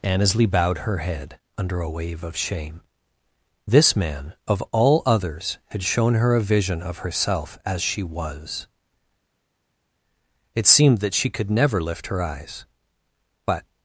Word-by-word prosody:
Annesley 100 +4 +2
bowed 90 -2 0
her 105 -4 -4
head 80 -4 -8 0.2
under 90 -2 -4
a 85 -1 -5
wave 85 +1 -8
of 85 -1 -9
shame. 80 -3 -5 0.9
This 145 +9 +7
man, 75 -5 -5
of 105 -2 0
all 135 +8 +4
others, 95 - -1
had 105 -3 -7
shown 115 +5 +1
her 120 +2 +2
a 120 - +2
vision 100 -5 0
of 90 -1 -9
herself - - -3
as 95 -2 -4
she 100 - -1
was. 80 -3 -8 1.9
It 115 -2 -2
seemed 140 -5 +9
that 105 -1 -3
she 130 - +2
could 110 -4 -6
never 110 - +2
lift 85 +1 -7
her 90 -2 -4
eyes. 85 -3 -9 0.8
But - - -3
95 Hz, 145 wpm, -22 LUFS, 85-110 Hz, 1.9 s, seemed